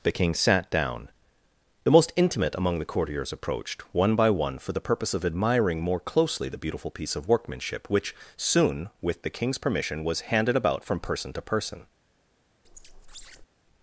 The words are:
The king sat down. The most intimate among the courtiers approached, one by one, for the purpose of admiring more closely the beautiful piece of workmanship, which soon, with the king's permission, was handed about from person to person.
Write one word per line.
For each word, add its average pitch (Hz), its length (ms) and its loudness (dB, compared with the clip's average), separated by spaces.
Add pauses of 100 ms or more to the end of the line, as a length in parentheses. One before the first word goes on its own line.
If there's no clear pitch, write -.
The - 80 4
king 85 220 2
sat 95 380 2
down. 64 380 -2 (720)
The 127 80 4
most 160 240 8
intimate 175 400 2
among 90 240 0
the 78 120 -6
courtiers 73 420 -2
approached, - 480 -6 (100)
one 98 240 4
by 110 140 4
one, 71 300 0
for - 120 -8
the 85 100 -4
purpose - 320 -2
of 90 120 -2
admiring 92 560 0
more 87 180 0
closely - 500 0
the 65 100 -10
beautiful - 320 -6
piece - 240 -6
of 78 120 -6
workmanship, - 640 -2
which 101 260 0 (220)
soon, 90 520 2 (120)
with 85 220 -2
the 80 60 -4
king's 123 280 -4
permission, 78 460 -4
was 82 260 -4
handed 117 260 2
about 82 300 0
from 90 140 -2
person - 340 -6
to - 80 -6
person. 82 440 -4 (2000)